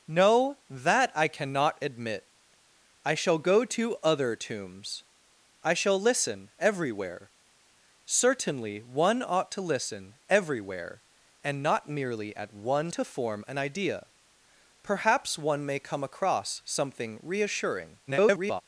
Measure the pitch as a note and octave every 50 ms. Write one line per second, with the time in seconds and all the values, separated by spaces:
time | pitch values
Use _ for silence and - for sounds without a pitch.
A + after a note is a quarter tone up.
0 | _ - D#3 E3+ F#3+ G#3 A3+ A#3+ C4 C4+ C#4+ _ _ _ C3+ B2+ B2 E3 G3+ B3
1 | C4 - - D3+ D#3 D#3+ - - D3+ C3+ C3+ C#3 C#3+ D#3 - - C#3 D3 A#2+ A#2
2 | A#2 A2+ G#2 F#2+ _ _ _ _ _ _ _ _ _ _ _ _ _ _ _ _
3 | _ C#3 D#3 D3+ - F#3+ E3 D#3 C#3 F3 F#3+ A3 B3+ - - - A3+ A3+ G3+ -
4 | - D#3+ D#3+ C#3 C#3 A#2+ A2 - - - A#2+ G#2 G2 F2+ F#2 F#2+ G#2+ - - -
5 | _ _ _ _ _ _ _ _ _ _ _ _ - D#3 F3 E3+ - G3+ G3 F#3+
6 | G3+ A#3 B3+ - - - G#2 G2 F#2+ G#2 _ - E3 G#3 G#3 F3+ E3+ B2+ G#2+ G2
7 | G2 F2+ F2 F#2+ G2 - _ _ _ _ _ _ _ _ _ _ _ _ _ _
8 | _ - - - - B3 C4+ C4 - F#3 D3+ B2+ A2+ G#2+ G2+ G#2 A2+ B2 B2+ C#3
9 | E3 F#3+ A#3 B3+ B3 - F3 F#3+ - - - G#3 F#3+ E3+ C#3+ B2 - - A2 G2+
10 | F#2+ F#2+ G#2+ _ _ - F#3 G#3+ F#3 D3+ C#3+ A2+ G2 F#2+ F#2+ F2+ E2+ - - -
11 | _ _ _ _ _ _ _ _ - D3 C#3+ C#3 C#3 D#3 G3+ A3+ - - D3 D3
12 | C3+ B2 A#2+ G#2+ G#2 G#2 G2+ - G#2 G2+ G#2+ G#2 G#2 A#2+ C#3 D3 D#3 E3+ E3+ -
13 | B3+ - - - B2 A2+ G#2+ G2+ G#2 - C3 C#3 C#3 C#3+ C#3 G3 G3 D3+ G#2+ F2+
14 | - _ _ _ _ _ _ _ _ _ _ _ _ _ _ _ - - G3+ F#3
15 | - A3 A#3 C4+ - - - - D3 D3+ D3 C#3+ D3 C#3+ C#3 C#3 - - D#3+ D3
16 | C#3 C3 - - G3 F#3 C#3+ G#2 G2+ - - - _ - - - C#3+ C3+ - -
17 | A#2+ A2+ G#2+ A2+ - D3+ F#3 G#3 G#3 G3 - - - F3+ A#2 F#2 E2 D#2+ - _
18 | _ - C3+ F#3 G3+ A3 G3+ D#3+ F#3 G#3 G#3+ F#3 _